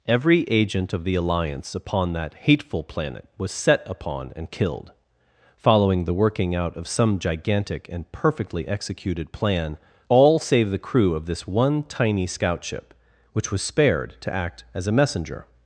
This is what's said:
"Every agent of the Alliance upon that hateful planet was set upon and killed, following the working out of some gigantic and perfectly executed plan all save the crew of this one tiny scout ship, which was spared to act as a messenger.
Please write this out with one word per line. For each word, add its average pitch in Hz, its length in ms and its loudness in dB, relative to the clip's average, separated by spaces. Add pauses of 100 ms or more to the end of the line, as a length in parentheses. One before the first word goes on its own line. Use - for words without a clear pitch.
"Every 151 360 4
agent 104 500 0
of 87 100 -4
the 92 100 0
Alliance 85 640 -2
upon 92 380 -2
that 80 200 -4
hateful - 500 0
planet 71 440 -8 (100)
was 95 140 -4
set - 340 0
upon 69 500 -8
and 85 140 -10
killed, 76 440 -4 (640)
following 98 480 4
the 87 80 -2
working 95 420 0
out 87 200 -2
of 85 120 -10
some 107 320 2
gigantic 87 680 -2
and 87 240 -10
perfectly 101 560 -2
executed 90 640 -6
plan 85 460 -2 (320)
all 147 300 6
save 113 320 2
the 95 80 -2
crew 101 340 2
of 80 140 -6
this 85 180 -6
one 139 380 0
tiny 104 420 0
scout 87 380 -2
ship, - 320 -12 (380)
which - 180 -2
was 98 100 -2
spared 82 600 0
to - 120 -6
act 90 300 -4 (100)
as 92 140 -4
a 101 40 0
messenger. 87 540 0 (200)